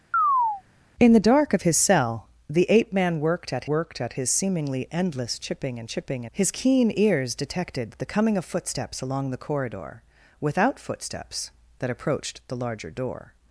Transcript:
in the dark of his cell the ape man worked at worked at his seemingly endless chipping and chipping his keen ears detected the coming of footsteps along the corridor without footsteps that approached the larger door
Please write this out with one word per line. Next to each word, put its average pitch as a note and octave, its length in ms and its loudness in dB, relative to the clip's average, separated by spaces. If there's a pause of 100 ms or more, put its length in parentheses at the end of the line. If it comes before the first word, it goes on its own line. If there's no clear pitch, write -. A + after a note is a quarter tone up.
(1000)
in A#3+ 140 8
the A3+ 60 8
dark G#3 340 4
of G3 80 0
his E3 160 2
cell A#2+ 480 2 (240)
the E3+ 220 2
ape A3 200 4
man F3+ 280 0
worked D#3+ 340 -2
at B2+ 120 -4
worked D#3 360 -2
at A#2+ 120 -6
his B2+ 180 -2
seemingly D3+ 600 -2
endless D3+ 460 -2
chipping - 420 -8
and A2+ 80 -10
chipping A#2+ 480 -6
his - 200 0
keen B3+ 440 4
ears D#3+ 380 2
detected C#3 640 -6
the C3 80 -4
coming G#3+ 320 0
of D#3+ 80 -4
footsteps - 560 -6
along C3+ 300 -4
the B2 60 -6
corridor A2 680 -6 (380)
without F3+ 360 2
footsteps - 760 -10 (260)
that B2 120 -4
approached - 580 -6
the B2+ 80 -8
larger A#2 340 -6
door B2 420 -8 (180)